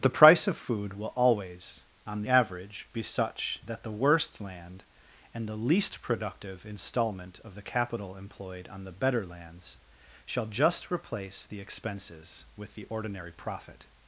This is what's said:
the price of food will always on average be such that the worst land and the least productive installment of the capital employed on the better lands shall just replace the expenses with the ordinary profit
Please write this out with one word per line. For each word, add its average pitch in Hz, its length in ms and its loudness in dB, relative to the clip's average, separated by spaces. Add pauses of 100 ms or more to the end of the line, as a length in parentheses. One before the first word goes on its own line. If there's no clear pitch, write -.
the 131 80 6
price - 380 10
of 185 100 -2
food 104 380 -4
will 104 200 -6
always 104 680 0 (240)
on 104 200 -4
average 104 640 2
be 117 120 -4
such - 600 -2
that 113 200 -8
the 110 80 -4
worst 139 480 2
land 92 420 -10 (500)
and 117 160 -4
the 110 60 -4
least 131 480 2
productive 98 640 -4
installment 104 800 -2
of 101 100 -14
the 101 80 -10
capital 101 540 -2
employed 92 560 -10
on 98 120 -10
the 95 60 -8
better 113 340 0
lands 87 540 -14 (480)
shall 113 200 -2
just 127 440 2
replace 101 560 -6
the 104 140 -10
expenses 95 840 -8 (100)
with 104 180 -12
the 107 160 -12
ordinary 101 400 -6
profit - 560 -10 (220)